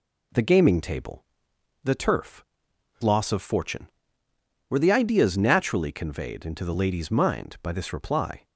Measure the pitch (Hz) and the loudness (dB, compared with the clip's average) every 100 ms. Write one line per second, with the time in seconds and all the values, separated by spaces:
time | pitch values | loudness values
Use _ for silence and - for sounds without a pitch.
0 | _ _ _ - 113 185 160 85 - 69 | _ _ _ -2 4 6 6 4 -2 -6
1 | - - _ _ _ _ _ _ 135 131 | -8 -14 _ _ _ _ _ _ -4 -2
2 | - 180 - - _ _ _ _ _ _ | 0 -2 -4 -20 _ _ _ _ _ _
3 | 110 104 - 98 - 101 - - - _ | 2 2 0 -6 -2 -4 -2 -10 -12 _
4 | _ _ _ _ _ _ _ 135 170 220 | _ _ _ _ _ _ _ 2 4 2
5 | 233 214 110 92 107 175 - 98 76 - | 2 2 2 4 4 2 2 -2 -4 -4
6 | 82 73 62 55 - 82 87 85 95 90 | -8 -6 -8 -8 -8 -6 -4 0 0 -2
7 | 80 110 185 58 50 - 85 85 - 76 | -2 0 0 -2 -10 -10 -6 -6 -6 -10
8 | - 151 92 - _ | -4 -4 -4 -10 _